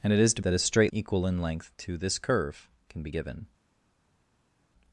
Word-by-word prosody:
And 105 - +2
it 105 - +5
is 110 0 +7
to - - -5
that 90 -2 +1
a 90 - +2
straight 105 +4 +4
equal 100 -3 -2
in 90 -1 -1
length 80 -1 -5
to 90 - -8
this 95 +3 -1
curve 70 +1 -2 0.2
can - - -11
be 75 - -10
given. - - -8
95 Hz, 195 wpm, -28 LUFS, 85-105 Hz, 0.2 s, is